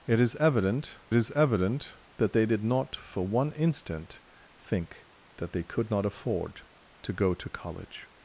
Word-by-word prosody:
It 115 -1 +4
is 120 -1 +5
evident 130 -4 +2 0.2
is 115 -1 +4
evident 125 -4 +2 0.2
that - - +2
they 110 -1 +5
did 110 -1 +1
not 125 +4 +1
for 90 - -5
one 125 +10 +1
instant 145 - -1 0.4
think 85 -3 -5 0.3
that - - -7
they 85 - -1
could 115 +6 -3
not 100 -2 +1
afford 100 0 -3 0.4
to - - -3
go 95 -1 +2
to - - -9
college. - - -10
115 Hz, 160 wpm, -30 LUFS, 95-130 Hz, 0.4 s, is